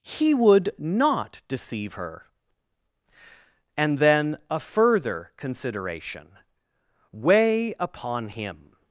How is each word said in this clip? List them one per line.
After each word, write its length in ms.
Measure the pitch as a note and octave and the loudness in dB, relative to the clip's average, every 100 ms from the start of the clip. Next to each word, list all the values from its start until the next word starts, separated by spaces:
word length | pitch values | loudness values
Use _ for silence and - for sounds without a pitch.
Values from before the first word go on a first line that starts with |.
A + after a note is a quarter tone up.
He 320 | - - D#4 | -16 0 2
would 400 | C#4 A3+ G3 F3 - | 6 8 6 4 -6
not 640 | D#3 G#3 D4 G3+ G2+ - _ | -4 0 2 0 -4 -12 _
deceive 460 | C3 - A2 G#2 | -10 -6 -8 -6
her. 320 | - F2 D#2+ _ _ _ _ _ _ _ _ _ _ - - _ _ _ - | -8 -10 -12 _ _ _ _ _ _ _ _ _ _ -20 -20 _ _ _ -4
And 220 | D3+ C#3+ | -2 2
then 380 | D3+ D3+ D3+ D3+ _ | 4 4 0 -8 _
a 100 | D#3 | -8
further 720 | - - A#3 A3 B2 E2+ E2+ _ | -4 2 2 2 -2 -6 -10 _
consideration 920 | C3+ B2+ B2+ G#2 F#2 E2 - D#2+ D#2 G2 _ _ _ _ _ _ _ | -10 -6 -6 -6 -6 -8 -10 -14 -18 _ _ _ _ _ _ _ _
weigh 640 | G#2+ C3 G#3 A3+ A3 A#3 - | -4 2 4 4 0 -4 -6
upon 500 | - - B2 A#2+ A2 | -10 -8 -8 -6 -8
him. 500 | A2 G#2 D#2+ D2 _ _ | -10 -10 -12 -20 _ _